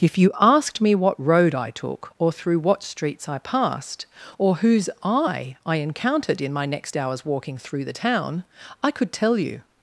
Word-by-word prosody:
"If 170 0 +3
you 190 +1 +7
asked 230 +1 +5
me 210 -1 +6
what 190 -7 +1
road 165 +2 +5
I 130 -2 -3
took, - - -10
or 165 0 +4
through 170 +1 -1
what 200 +4 +1
streets 150 -1 -6
I 145 -2 -5
passed, 255 - -3 0.3
or 190 -2 +3
whose 225 -2 +3
eye 205 - -1
I 165 -1 0
encountered 230 - -1
in 140 0 -3
my 145 0 -2
next 145 +2 -6
hour's 130 -2 -4
walking 140 -1 -5
through 140 +3 -7
the - - -9
town, 215 -7 -2 0.4
I 280 - +3
could 255 -4 -3
tell 225 +2 +1
you. 175 - -4
175 Hz, 190 wpm, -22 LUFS, 145-220 Hz, 0.4 s, you